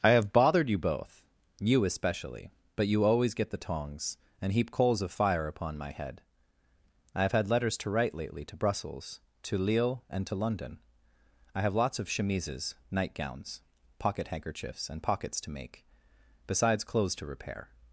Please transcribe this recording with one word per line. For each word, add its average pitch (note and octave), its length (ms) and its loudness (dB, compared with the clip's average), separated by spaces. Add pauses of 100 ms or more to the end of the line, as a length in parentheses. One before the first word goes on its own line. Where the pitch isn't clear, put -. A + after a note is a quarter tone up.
I A2 80 8
have A2+ 220 4
bothered D3+ 340 8
you G#2 120 2
both - 460 -2 (380)
you A2+ 220 6
especially; D2+ 640 -4 (260)
but G#2 120 2
you G#2 160 4
always A#2 320 4
get - 160 -2
the - 140 -8
tongs D2 520 -6 (240)
and G2 100 0
heap A2+ 200 0
coals B2 320 2
of F2+ 80 -4
fire F2+ 360 2
upon D2+ 300 -6
my C#2+ 140 -8
head. C#2 320 -10 (880)
I F#2+ 80 -2
have F#2+ 120 2
had A2 140 2
letters A#2 300 0
to - 140 -6
write A2+ 240 0
lately D2+ 300 -8
to - 100 -14
Brussels, E2+ 680 -4 (220)
to - 160 -2
Lille, A#2 500 0
and F#2+ 160 -2
to - 80 -6
London. G2+ 460 -4 (760)
I G2 80 -2
have G2 140 2
lots A#2+ 240 2
of G2+ 80 -6
chemises, F2+ 680 -2 (200)
nightgowns, D2 680 -4 (380)
pocket - 300 -2
handkerchiefs, - 600 -8
and D#2 140 -10
pockets - 380 -4
to - 100 -12
make; C#2 340 -12 (600)
besides A2 380 0
clothes G2+ 320 0
to D2+ 100 -10
repair. - 440 -10 (220)